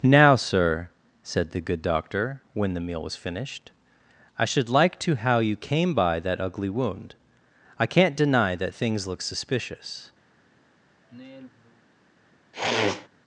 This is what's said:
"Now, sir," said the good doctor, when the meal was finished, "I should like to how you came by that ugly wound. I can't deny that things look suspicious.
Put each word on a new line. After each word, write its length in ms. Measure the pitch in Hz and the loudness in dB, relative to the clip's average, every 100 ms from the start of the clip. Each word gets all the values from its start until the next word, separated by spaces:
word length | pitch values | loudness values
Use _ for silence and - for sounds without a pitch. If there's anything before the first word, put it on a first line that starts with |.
"Now, 320 | 131 143 147 | 8 8 8
sir," 540 | 127 - 98 87 80 85 _ _ _ | 6 2 2 2 0 -6 _ _ _
said 300 | - 92 80 | -6 -4 -2
the 100 | 92 | -6
good 220 | 82 85 | -4 -4
doctor, 580 | 85 80 - 98 120 135 _ | -2 -2 -2 -6 -6 -8 _
when 200 | - 101 | -4 -4
the 60 | 87 | -4
meal 240 | 87 85 | -6 -8
was 120 | 82 | -8
finished, 540 | - 92 87 139 - - _ _ _ _ _ _ - | -10 -8 -8 -10 -12 -18 _ _ _ _ _ _ -4
"I 60 | |
should 220 | 113 - 113 | -2 0 2
like 300 | 131 175 - | 2 2 0
to 140 | - | -4
how 240 | 131 123 120 | -2 2 2
you 180 | 110 | 2
came 380 | 104 - 147 180 | -2 -4 -2 0
by 260 | 127 87 82 | 2 0 0
that 200 | 90 90 | -2 -4
ugly 280 | 95 95 98 | -4 -4 -6
wound. 440 | 107 123 92 - - _ _ _ _ _ - | -4 -4 -6 -14 -20 _ _ _ _ _ -4
I 80 | |
can't 320 | 120 165 180 143 | 0 4 2 2
deny 380 | 147 127 98 | 2 4 2
that 180 | 90 90 | -2 -6
things 320 | - 120 110 | -4 -2 -2
look 160 | 95 90 | -4 -8
suspicious. 880 | - - - 123 - - - - - _ _ _ _ _ _ _ _ _ _ 123 - 135 127 _ _ _ _ _ _ _ _ _ _ - - 113 104 95 - _ | -8 -10 -6 -6 -6 -14 -14 -16 -18 _ _ _ _ _ _ _ _ _ _ -20 -20 -20 -20 _ _ _ _ _ _ _ _ _ _ -6 -2 0 -2 -4 -14 _